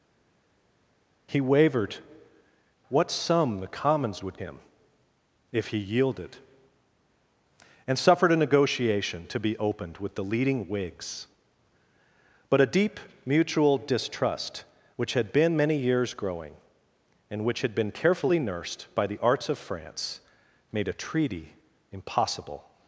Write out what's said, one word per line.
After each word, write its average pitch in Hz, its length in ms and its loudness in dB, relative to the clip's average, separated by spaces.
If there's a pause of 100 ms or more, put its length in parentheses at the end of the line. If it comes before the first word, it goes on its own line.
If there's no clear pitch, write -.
(1300)
He 143 100 2
wavered, 135 580 4 (920)
what 160 200 2
sum 143 520 0
the 92 80 -8
Commons 139 520 0
would 95 200 -8
him 76 240 -12 (920)
if 113 180 -2
he 110 100 -4
yielded, 104 580 -2 (1500)
and 131 100 0
suffered 175 340 6
a 165 60 6
negotiation 127 920 2
to 120 100 -4
be 107 200 -2
opened 101 400 -4
with 98 160 -8
the 98 100 -6
leading 117 420 -2
Whigs. 95 600 -8 (1200)
But 135 100 6
a 135 80 8
deep 202 320 2 (260)
mutual 151 520 2
distrust - 880 -4 (320)
which 120 160 -4
had 110 180 0
been 165 240 4
many 151 220 2
years 123 360 0
growing, 82 420 -8 (760)
and 107 140 -4
which 120 160 -2
had 117 120 -2
been 107 200 -2
carefully 175 480 2
nursed 90 540 -8
by 104 120 2
the 101 120 -6
arts 127 300 2
of 151 80 -2
France, - 640 -12 (540)
made 104 160 -2
a 87 100 -6
treaty 98 540 -4 (400)
impossible. - 760 -6 (180)